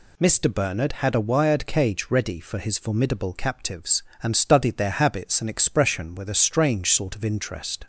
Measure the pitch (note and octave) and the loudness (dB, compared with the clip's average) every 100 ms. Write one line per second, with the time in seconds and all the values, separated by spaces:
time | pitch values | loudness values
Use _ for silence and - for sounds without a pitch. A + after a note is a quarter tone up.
0 | - - F#3 - C#3+ G2+ G2 G2 C#3+ - | -20 2 2 4 2 0 -2 0 -2 0
1 | C3+ B2 G#2+ C3 D#3 D3+ - D#3+ B2+ F#2 | 0 0 2 2 4 2 0 2 2 0
2 | - B2+ A#2+ F2 - G2+ F2 - - G#2+ | 0 0 0 -8 -8 -6 -4 -4 -2 0
3 | C3 G#2+ F#2+ F2+ C#3 - - F2 - - | 0 0 -4 -2 -2 -2 -8 -8 -2 -4
4 | - - A#2 A2 - C#3+ C3 - G2+ - | -4 -6 -2 0 4 4 4 0 -4 2
5 | D3 G2 - - A2+ - - - C#3 - | 0 0 -6 -4 -4 -2 0 2 0 -2
6 | E2 F2+ G2 G2 - - D3+ G#2+ F2+ - | -8 -10 -4 0 2 2 2 0 0 0
7 | F#2+ - G#2+ G#2+ - F2 - - | -2 -4 -2 -2 -6 -10 -10 -10